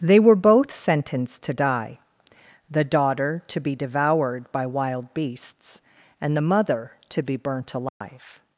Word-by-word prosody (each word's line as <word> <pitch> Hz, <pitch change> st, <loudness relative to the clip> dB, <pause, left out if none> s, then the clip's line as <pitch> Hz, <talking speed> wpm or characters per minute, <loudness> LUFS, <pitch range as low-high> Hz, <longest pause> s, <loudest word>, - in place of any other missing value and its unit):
They 195 Hz, +5 st, +8 dB
were 225 Hz, 0 st, +9 dB
both 215 Hz, +7 st, +6 dB
sentenced 140 Hz, -7 st, -2 dB
to 145 Hz, -, -4 dB
die 130 Hz, -4 st, -2 dB, 0.7 s
the 155 Hz, 0 st, +2 dB
daughter 145 Hz, +2 st, 0 dB
to -, -, -5 dB
be 145 Hz, -4 st, -4 dB
devoured 140 Hz, -2 st, 0 dB
by 130 Hz, -1 st, -3 dB
wild 130 Hz, -1 st, -4 dB
beasts, 135 Hz, -6 st, -9 dB, 0.4 s
and 150 Hz, 0 st, -1 dB
the -, -, +1 dB
mother 175 Hz, -, +1 dB, 0.2 s
to 160 Hz, -, -3 dB
be 135 Hz, -1 st, -4 dB
burnt 130 Hz, -1 st, -6 dB
alive. 130 Hz, 0 st, -11 dB
140 Hz, 145 wpm, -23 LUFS, 130-160 Hz, 0.7 s, were